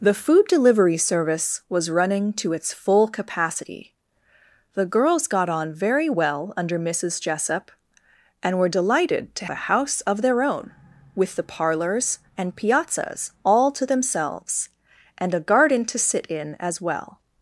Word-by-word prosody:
The 205 0 +5
food 350 - +5
delivery 240 - +5
service 165 -1 0
was 175 -3 -1
running 200 +4 +1
to 200 -5 -3
its 160 0 -3
full 205 +3 +4
capacity; 175 -6 -5 0.8
the 195 -2 -1
girls 315 - +2
got 185 -3 0
on 160 -2 -4
very 265 - +1
well 155 - -1
under 175 -1 -2
Missus 170 +1 -2
Jessup, 155 -2 -3 0.7
and 180 +1 -1
were 185 +1 +1
delighted 305 - +1
to - - -6
a - - -6
house 280 +2 +1
of 205 +2 -1
their 255 -1 +2
own 275 -3 -2 0.5
with 190 -1 0
the 175 - -3
parlors 170 +10 -1 0.2
and 180 -1 -5
piazzas 270 +10 -1
all 240 +8 +5
to 270 - -3
themselves, 260 -1 -1 0.5
and 180 0 -2
a 175 - -1
garden 245 - +4
to 245 +1 -4
sit 240 - +2
in 150 -2 -7
as 175 0 -4
well. 170 -2 -6
195 Hz, 150 wpm, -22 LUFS, 170-250 Hz, 0.8 s, The